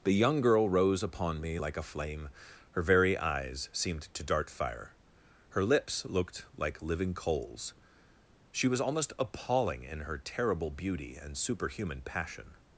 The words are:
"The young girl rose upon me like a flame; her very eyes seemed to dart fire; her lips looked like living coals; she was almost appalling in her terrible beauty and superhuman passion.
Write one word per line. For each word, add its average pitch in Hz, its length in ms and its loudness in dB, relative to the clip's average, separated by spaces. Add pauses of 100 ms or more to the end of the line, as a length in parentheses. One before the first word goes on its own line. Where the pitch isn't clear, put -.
"The 95 100 4
young 131 280 4
girl 110 260 6
rose 95 360 4
upon 85 360 -2
me 82 200 -4
like 78 200 -2
a 85 60 -4
flame; 76 480 -6 (400)
her 87 120 -2
very 92 340 6
eyes 69 560 -4
seemed 80 300 -2 (120)
to - 80 -8
dart 78 260 0
fire; 57 460 -6 (560)
her 98 140 2
lips - 400 2
looked - 420 -2 (100)
like 76 240 -4
living 87 340 0
coals; 60 600 -4 (760)
she 131 160 2
was 123 120 2
almost 147 380 0
appalling 110 640 0
in 76 180 -8
her 73 160 -4
terrible 85 540 -2
beauty 71 460 -4
and 73 200 -10
superhuman 85 640 -4
passion. - 580 -8 (180)